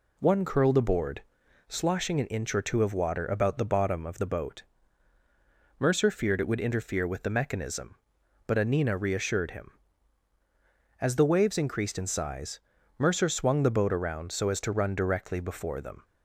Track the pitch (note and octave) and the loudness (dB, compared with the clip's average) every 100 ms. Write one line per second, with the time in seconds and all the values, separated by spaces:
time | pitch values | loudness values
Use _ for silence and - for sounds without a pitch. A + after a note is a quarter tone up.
0 | _ _ D3+ G3 F#3 C#3 C3+ C3+ A#2 F2+ | _ _ 2 2 2 4 6 6 4 2
1 | C#2+ D2 - _ _ _ _ - E3 F#3 | 0 -8 -14 _ _ _ _ -2 0 0
2 | - D#3+ A#2 A2 A2 G#2+ - A#2 G#2 F#2+ | 0 -2 0 -4 0 -2 0 2 2 2
3 | E2+ E2+ E2+ G2+ G2 - A2 G2 G2 F2 | 0 0 -2 0 0 0 0 2 2 -2
4 | E2 - F#2 F2+ C2+ - _ _ _ _ | -6 -6 -4 -2 -4 -10 _ _ _ _
5 | _ _ _ _ _ _ _ _ C#3 F3+ | _ _ _ _ _ _ _ _ 0 2
6 | G#3 - G#2+ F#2+ F2 A2+ A#2+ A#2 - F#2+ | 0 2 0 2 0 0 0 -2 -2 -2
7 | F2+ F#2+ G#2 A2 C3+ G2 C#2 - A#1+ - | -2 -2 -2 -2 -2 -6 -6 -8 -12 -20
8 | _ _ _ _ - A2 G#2+ C#3+ C3+ F#2+ | _ _ _ _ -2 0 2 2 2 2
9 | G2+ F#2+ - G#2 F2 - - _ _ _ | 0 0 0 -2 -2 -8 -16 _ _ _
10 | _ _ _ _ _ _ _ _ _ _ | _ _ _ _ _ _ _ _ _ _
11 | B2+ B2+ D3 F3 G#3 F#3+ C#3+ - G#2 - | -2 4 4 6 4 2 -2 -2 -4 -4
12 | F#2 - D2 C2+ D2+ - _ _ _ - | -4 -4 -4 -6 -10 -12 _ _ _ -2
13 | D3 F3+ E3+ - B2+ D3 C3+ A2+ G2+ F2+ | 0 2 -2 0 0 2 2 2 2 0
14 | F2 D#2 E2+ - G2+ G2 - G#2 G2+ G2 | -2 -6 -8 -2 -2 0 -2 -2 0 0
15 | F#2+ F#2 - F2+ F2 - E2+ C#2 C#2 G1+ | 0 0 -2 -6 -6 -6 -6 -6 -10 -16
16 | _ _ | _ _